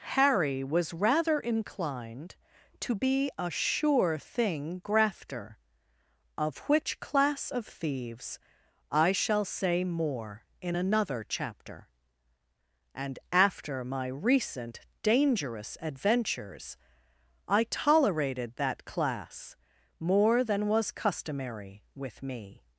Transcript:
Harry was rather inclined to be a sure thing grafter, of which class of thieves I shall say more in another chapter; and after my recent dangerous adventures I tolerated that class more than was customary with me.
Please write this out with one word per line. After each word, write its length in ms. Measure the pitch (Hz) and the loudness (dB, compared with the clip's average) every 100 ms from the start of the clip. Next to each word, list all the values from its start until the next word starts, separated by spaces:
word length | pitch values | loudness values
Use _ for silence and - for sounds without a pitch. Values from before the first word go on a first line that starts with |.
Harry 600 | - - 277 233 147 135 | -2 4 4 4 2 0
was 320 | 135 160 170 | 0 0 0
rather 440 | 165 208 302 330 302 | 0 2 4 2 0
inclined 960 | 233 226 208 - 160 127 117 117 170 - _ - _ _ | 0 -2 -2 -4 -4 -4 -6 -10 -12 -14 _ -20 _ _
to 160 | - | -4
be 340 | 214 262 269 277 - | 0 2 2 0 -2
a 140 | 175 | -4
sure 680 | - - - 302 277 180 156 | -2 -2 0 2 4 2 0
thing 640 | - - 226 156 147 180 | -4 -2 0 0 -4 -6
grafter, 800 | - 214 214 - - 127 104 107 _ _ _ _ _ _ _ | 0 2 2 0 -10 -10 -10 -18 _ _ _ _ _ _ _
of 220 | - 156 - - | -4 -4 -4 2
which 320 | 302 - - | 2 2 -8
class 520 | - 277 285 285 - | 0 2 2 0 -4
of 160 | 247 - | -6 -6
thieves 720 | - 160 135 120 117 - - _ _ _ _ _ | -6 -4 -2 -6 -8 -12 -14 _ _ _ _ _
I 200 | 147 170 | 2 4
shall 340 | 196 - 208 | 2 0 0
say 380 | 202 - 185 175 | 0 -2 0 0
more 600 | 185 170 156 127 110 104 _ _ | 0 0 0 -2 -6 -12 _ _
in 160 | 175 | -4
another 500 | 175 185 214 202 127 - | 0 2 2 0 -4 -4
chapter; 600 | - 135 107 - 87 107 _ _ _ _ _ _ _ _ _ _ - | -6 -6 -8 -14 -14 -16 _ _ _ _ _ _ _ _ _ _ -8
and 240 | 139 131 _ | -6 -8 _
after 540 | 180 196 - - 131 | 4 4 2 -8 -6
my 240 | 123 135 131 | -4 -4 -4
recent 720 | 135 196 269 - 135 117 - - _ | -2 2 2 0 -8 -8 -10 -20 _
dangerous 760 | 208 247 294 233 139 113 - - | 2 4 4 2 -2 -6 -10 -8
adventures 960 | 156 135 196 240 220 - 101 76 - - _ _ _ _ _ _ - | -8 -2 2 2 0 -6 -8 -12 -14 -18 _ _ _ _ _ _ 2
I 180 | 208 | 2
tolerated 920 | 226 - 285 320 254 156 139 127 120 120 | 2 0 4 6 6 2 0 0 -4 -2
that 300 | 139 - - | -2 -2 -6
class 720 | - 143 117 82 - - - _ _ _ _ | 0 0 0 -8 -14 -18 -20 _ _ _ _
more 460 | 165 196 214 240 233 | 2 4 6 4 2
than 220 | 202 208 | 0 2
was 240 | 220 214 | 2 0
customary 920 | - 208 - - 139 131 110 98 98 _ | 0 -2 -2 -6 -4 -4 -6 -10 -14 _
with 280 | - 135 - | -8 -8 -6
me. 420 | 135 123 101 - _ | -8 -8 -10 -16 _